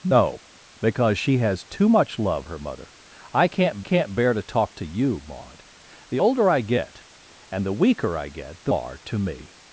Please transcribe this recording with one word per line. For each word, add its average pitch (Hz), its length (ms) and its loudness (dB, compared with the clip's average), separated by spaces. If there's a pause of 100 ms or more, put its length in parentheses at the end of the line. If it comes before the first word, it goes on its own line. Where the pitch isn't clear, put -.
'No, 107 380 2 (380)
because 113 380 2
she 135 200 2
has 107 260 0
too - 240 0
much 214 300 4
love 80 300 -2
her 80 140 -10
mother. 67 340 -12 (400)
I 165 160 4
can't 165 320 0
can't 139 320 0
bear 120 180 4
to 107 100 0
talk - 340 0
to 92 100 -8
you, 95 400 -2
Maud. 65 360 -16 (460)
The 127 120 -2
older 220 300 2
I 156 120 2
get, 107 420 -4 (480)
and 95 160 -2
the 98 60 -2
weaker 113 440 0
I 73 120 -6
get, 71 360 -12
the 104 100 0
are 69 340 -4
to 110 140 -4
me. 78 360 -6 (180)